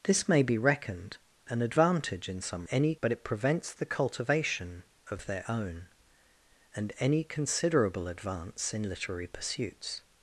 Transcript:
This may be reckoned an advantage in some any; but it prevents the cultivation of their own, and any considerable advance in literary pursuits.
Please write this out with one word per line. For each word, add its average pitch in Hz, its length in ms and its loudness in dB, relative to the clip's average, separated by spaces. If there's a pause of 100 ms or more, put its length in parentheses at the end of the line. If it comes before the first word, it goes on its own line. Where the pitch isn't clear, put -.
This - 240 4
may 151 160 8
be 123 140 4
reckoned 107 600 0 (320)
an 120 120 0
advantage 147 680 2
in 92 120 -6
some 87 280 -6
any; 151 320 2
but 117 120 2
it - 100 -4
prevents 127 500 0
the - 120 -6
cultivation 120 1000 -2 (280)
of 98 160 -6
their 95 220 -4
own, 92 400 -4 (880)
and 107 240 -4
any 151 260 2
considerable 131 840 0
advance 90 640 -6
in 107 160 -2
literary 90 400 -6
pursuits. - 760 -8 (200)